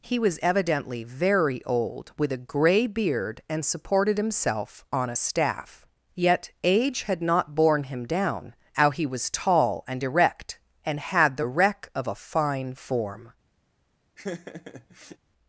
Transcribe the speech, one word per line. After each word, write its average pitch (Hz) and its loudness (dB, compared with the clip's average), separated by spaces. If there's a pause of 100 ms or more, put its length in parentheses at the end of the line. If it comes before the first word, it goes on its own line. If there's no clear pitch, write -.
He - -2
was 202 0
evidently 160 0
very 139 0
old, 120 -2
with 143 0
a 131 -2
gray 165 2
beard, 147 -2
and 160 -4
supported 196 0
himself 165 -4
on 127 -2
a 120 -6
staff, - -4 (280)
yet 175 0 (140)
age 233 2
had 175 -2
not 165 0
borne 151 4
him 127 -8
down; 120 -4 (200)
how 147 6
he 147 -4
was 127 -6
tall 135 2
and 131 -6
erect, 143 0 (240)
and 151 -2
had 151 2
the 135 -2
wreck 180 0
of 135 -4
a 101 -4
fine 135 -2
form. 117 -6 (2250)